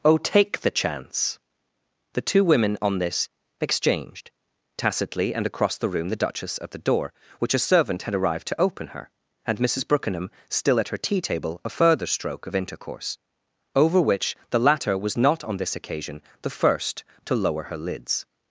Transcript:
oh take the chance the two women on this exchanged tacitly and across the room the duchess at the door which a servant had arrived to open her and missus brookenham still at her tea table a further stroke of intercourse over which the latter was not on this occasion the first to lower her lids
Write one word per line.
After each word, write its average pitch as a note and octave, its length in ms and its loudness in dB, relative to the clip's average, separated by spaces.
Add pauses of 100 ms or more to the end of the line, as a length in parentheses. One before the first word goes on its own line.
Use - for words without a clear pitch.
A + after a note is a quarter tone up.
oh D#3+ 140 6
take - 440 2
the - 100 2
chance - 680 -4 (760)
the B2 80 0
two G3 220 4
women A#2 380 4
on G2+ 160 2
this F2 320 -2 (300)
exchanged - 720 -2 (440)
tacitly G2+ 580 -2
and A2 120 -2
across - 320 -2
the A2 120 -2
room F2 200 -2
the G#2+ 60 -2
duchess - 440 -4
at - 120 -10
the - 80 -10
door F2+ 340 -2 (240)
which - 160 0
a - 60 2
servant B2 440 2
had G#2 120 -2
arrived F2 320 0
to - 140 -2
open F3+ 260 -2
her - 240 -14 (340)
and A2 140 0
missus B2 240 0
brookenham F#2+ 480 -2 (180)
still B2+ 300 2
at G#2+ 100 -2
her G#2 80 -4
tea F#3+ 240 -2
table E2 420 -4
a A2+ 60 -6
further D#3 380 2
stroke - 400 -6
of F2+ 80 -6
intercourse E2 640 -6 (560)
over D#3+ 260 4
which G#2 340 0 (140)
the A#2+ 100 0
latter A#2+ 380 2
was G#2 200 -2
not C#3 260 4
on G#2 140 -4
this F2+ 180 -4
occasion D2+ 460 -8 (200)
the - 80 -4
first - 540 0 (220)
to C3 100 0
lower E2 280 0
her D#2+ 140 -8
lids D#2 480 -6 (240)